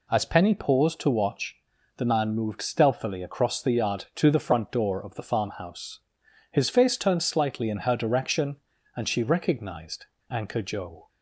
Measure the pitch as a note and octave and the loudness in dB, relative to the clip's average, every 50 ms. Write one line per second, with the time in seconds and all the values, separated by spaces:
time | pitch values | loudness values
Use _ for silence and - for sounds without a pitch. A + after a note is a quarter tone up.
0 | _ _ A#2 A2+ - - - E3 F#3 G#3+ G#3+ - - - C3+ C3 D3 E3 - - | _ _ 0 0 0 2 4 4 4 4 2 0 2 2 2 4 2 0 0 0
1 | - D3 B2 G#2+ G2+ G2+ - - - - - _ _ _ _ _ _ _ _ - | 0 0 2 2 0 0 -2 -6 -12 -12 -12 _ _ _ _ _ _ _ _ -4
2 | B2+ A#2+ A#2 A2 A2 G#2+ G#2+ A2+ A2+ A2 G#2 - - - - - D3+ C#3 B2 - | 0 0 2 2 0 0 0 -2 -2 -4 -4 -6 -8 -6 2 4 4 4 4 0
3 | - G#2+ F#2+ F2+ F#2 F2 - - B2+ A#2 - - - C#3 A#2+ A#2+ A2 G2+ G2+ F#2+ | -6 -6 -6 -6 -8 -10 0 0 0 0 0 -2 -2 0 2 2 0 0 -2 -4
4 | - _ _ - - D3+ C#3+ C#3+ - - B2+ A#2 G#2+ _ - B2 G#2+ G2+ F#2 F#2+ | -8 _ _ 2 4 4 4 4 2 2 0 0 0 _ -2 -2 0 0 -2 -4
5 | G#2+ G2+ - - - - B2 A2 G#2 G2+ - - F#2 F2 D#2+ - - - - - | -6 -10 -12 -14 -6 -2 -2 -2 -2 -4 -8 -12 -14 -14 -12 -14 -14 -14 -16 -18
6 | _ _ _ _ _ _ _ _ _ _ - D3 C3 - - B3 B3+ B3+ - - | _ _ _ _ _ _ _ _ _ _ -2 0 0 2 4 4 4 4 2 0
7 | - G3 F#3 E3+ - - - D#3+ D3 C#3 - - A#2 A2 G#2+ G2+ - B2+ B2 A#2+ | 0 0 0 2 -2 -2 0 0 0 0 -2 -2 -2 -2 -2 0 0 0 0 0
8 | A#2+ A2 A#2+ B2+ C3 - - - D3 C#3 C#3+ _ _ _ _ _ _ _ _ B2 | 0 0 0 0 0 0 -2 0 0 -2 -4 _ _ _ _ _ _ _ _ -6
9 | A2 - - B2 A2+ A#2 D#3+ F3 - - D3 - G#2 G2 E2+ E2 D#2+ D#2+ - - | -4 -2 -2 -2 2 2 0 2 2 -2 -2 -2 -4 -10 -10 -10 -12 -14 -14 -14
10 | - _ _ _ _ _ B2+ A#2 A2 G2 - A#2 G#2 - - G2+ F#2 F2 E2 - | -16 _ _ _ _ _ -6 -6 -6 -4 -4 -4 -4 -4 -6 -6 -6 -8 -12 -18
11 | - _ _ _ | -20 _ _ _